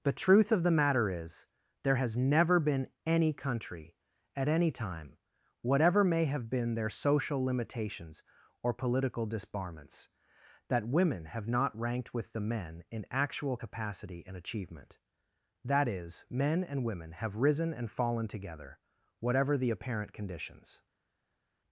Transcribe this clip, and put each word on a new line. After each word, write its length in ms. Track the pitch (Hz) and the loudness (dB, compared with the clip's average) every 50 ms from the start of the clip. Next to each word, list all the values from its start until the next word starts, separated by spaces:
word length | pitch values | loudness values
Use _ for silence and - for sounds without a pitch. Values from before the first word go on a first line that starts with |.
| _ | _
The 100 | 143 131 | -2 -2
truth 380 | - - 185 190 214 208 - | 2 6 8 8 8 8 6
of 120 | 233 180 165 | 2 2 4
the 80 | 175 | 4
matter 400 | 165 156 147 143 135 127 110 98 | 4 4 4 4 4 2 2 2
is, 340 | 92 85 82 80 - - - _ _ _ _ _ _ _ - | 0 -2 -4 -8 -10 -12 -14 _ _ _ _ _ _ _ 0
there 140 | 139 135 | 2 2
has 200 | 120 131 117 110 | 2 2 0 0
never 420 | 120 127 135 147 156 170 160 180 175 | 2 2 4 4 4 6 6 4 4
been 300 | 147 147 139 135 131 - _ _ _ | 4 2 2 2 -2 -4 _ _ _
any 280 | 160 165 165 165 156 147 | 0 2 4 4 2 0
country, 640 | - - 143 120 113 - - 92 82 78 80 _ _ _ _ _ _ _ _ _ | 0 -2 -2 -2 -2 -4 -6 -10 -10 -12 -14 _ _ _ _ _ _ _ _ _
at 140 | 139 135 147 | -2 0 2
any 220 | 156 165 175 165 | 2 2 2 2
time, 480 | - - 113 95 87 80 78 71 71 _ _ _ _ _ _ _ _ _ | 0 -2 -4 -4 -4 -6 -8 -12 -16 _ _ _ _ _ _ _ _ _
whatever 420 | - 120 135 135 156 175 175 208 202 | 0 2 4 6 6 6 6 6 4
may 220 | 180 165 165 165 | 4 4 2 2
have 240 | 139 143 139 117 113 | 0 0 -2 -2 -2
been 240 | 135 127 117 117 117 | -2 0 0 0 0
their 160 | 113 110 107 | 0 -2 -2
social 560 | - - - 143 147 143 - - 151 135 131 | -4 0 2 4 4 4 2 0 -2 0 0
limitations 800 | 127 127 123 117 - - 123 107 104 - - 85 80 78 - _ _ _ _ _ _ _ _ - | 0 0 0 -2 -4 -4 -4 -4 -4 -4 -8 -12 -12 -12 -14 _ _ _ _ _ _ _ _ -2
or 100 | 123 113 | -2 -2
political 540 | - 131 123 120 131 131 127 - 120 113 | 0 0 0 2 2 0 0 -2 -2 -4
disbarments, 800 | 107 110 101 - _ - 101 92 90 82 76 73 - - - - _ _ _ _ _ _ _ - - - _ _ _ | -2 -2 -4 -6 _ -6 -6 -6 -6 -8 -10 -12 -12 -12 -14 -14 _ _ _ _ _ _ _ -20 -20 -20 _ _ _
that 180 | 127 120 104 | 0 0 2
women 380 | 117 127 170 190 165 113 87 80 | 2 2 4 4 2 2 -2 -6
have 220 | 78 80 117 101 | -6 -6 -6 -2
not 300 | 110 120 123 135 139 - | 0 0 2 0 0 -2
ranked 380 | 107 117 117 123 123 120 - - | -2 -2 -2 -2 -2 -4 -4 -4
with 180 | 120 107 - - | -6 -6 -4 -4
the 80 | 113 | -2
men 420 | 104 107 117 110 87 80 82 82 - _ | -2 0 -2 -2 -4 -6 -10 -12 -12 _
in 160 | - 110 - _ | -8 -8 -8 _
actual 460 | - 131 139 139 - - 151 139 127 | -2 -2 -2 -2 -4 -4 -4 -4 -4
capacity 680 | - - - - - 110 107 98 - - 87 90 85 78 | -4 -6 -10 -6 -6 -6 -6 -6 -8 -8 -10 -10 -10 -10
and 120 | 92 95 | -10 -12
achievement; 600 | 90 85 - - 107 95 - 85 73 - _ - _ _ _ _ _ _ _ _ _ _ _ _ _ - | -10 -8 -6 -6 -6 -6 -6 -10 -16 -16 _ -20 _ _ _ _ _ _ _ _ _ _ _ _ _ -4
that 240 | 123 139 143 143 127 | 0 2 2 2 2
is, 380 | 101 90 85 85 - - - _ | -2 -4 -6 -8 -10 -12 -12 _
men 320 | 113 127 139 147 160 180 | -2 0 0 2 2 0
and 220 | 185 - 139 139 123 | -2 -2 -4 -2 -2
women 280 | 117 101 85 80 80 | -2 -4 -4 -8 -10
have 240 | 82 - 117 107 98 | -8 -6 -6 -4 -2
risen 360 | 107 127 147 147 147 165 170 | 2 2 2 2 2 0 -2
and 180 | 120 113 120 110 | -2 -4 -6 -6
fallen 380 | - - 120 120 120 117 113 104 | -2 -2 -2 0 0 -2 -2 -4
together, 500 | - 101 92 87 80 76 73 67 67 _ _ _ _ _ _ _ _ _ | -6 -8 -8 -8 -10 -10 -12 -14 -16 _ _ _ _ _ _ _ _ _
whatever 400 | 113 120 123 135 139 135 147 131 | -2 0 2 2 2 2 2 2
the 120 | 127 120 | 2 0
apparent 420 | 110 - - 131 117 107 104 - | 0 -2 -4 -4 -4 -4 -4 -6
conditions. 680 | - - 104 92 90 82 - - 67 - - - - - _ _ _ _ _ _ _ _ _ _ _ _ _ _ _ _ _ _ | -6 -8 -6 -6 -6 -8 -10 -12 -14 -16 -18 -18 -18 -18 _ _ _ _ _ _ _ _ _ _ _ _ _ _ _ _ _ _